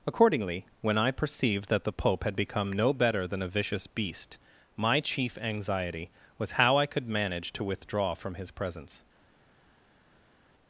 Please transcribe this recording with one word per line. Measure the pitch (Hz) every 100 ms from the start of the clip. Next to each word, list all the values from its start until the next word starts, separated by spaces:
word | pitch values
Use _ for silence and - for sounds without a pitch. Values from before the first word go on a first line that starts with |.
| -
Accordingly, | - 226 147 95 87 - _
when | 110 107
I | 117
perceived | 135 147 - 123 101 104
that | 107
the | -
Pope | - 120 95
had | 110
become | 98 101 107 98
no | 98 120
better | 135 120 107 90
than | 95
a | 92
vicious | 104 101 101
beast, | - - 98 - - - _ - _
my | - 110 135
chief | - - 123 -
anxiety | 113 107 101 95 90 82 80 _ - _
was | 107
how | - 123 139
I | 143
could | 143 120
manage | 107 101 87 -
to | -
withdraw | 98 95 - 104 95
from | 85 98
his | 87 92
presence. | - 95 82 69 - _ _ _ _ _ _ _ _ _ _ _ _ _ _ _ _